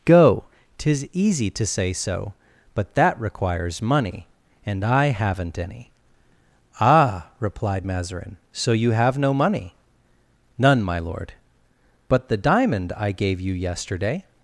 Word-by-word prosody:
"Go! 170 0 +8 0.3
'tis 145 -2 0
easy 180 - +1
to - - -4
say 95 -3 -1
so, 100 +2 -5 0.4
but - - -5
that - - +4
requires 85 0 -4
money, 110 - -1 0.4
and 100 -1 -4
I 135 +6 +4
haven't 95 -8 -3
any." 110 +8 -11 0.9
"Ah!" 125 - +5
replied 100 -2 -4
Mazarin, 90 -1 -7 0.2
"so 120 - 0
you 115 +1 +2
have 120 +4 +2
no 135 -1 +2
money?" 140 - 0 0.8
"None, 135 -1 +6
my 85 -3 -3
lord." 85 0 -9 0.7
"But 130 0 +1
the 110 - +1
diamond 100 - +2
I 105 -1 -2
gave 95 -1 -2
you 95 0 -4
yesterday?" 95 - -4
105 Hz, 135 wpm, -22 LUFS, 95-135 Hz, 0.9 s, Go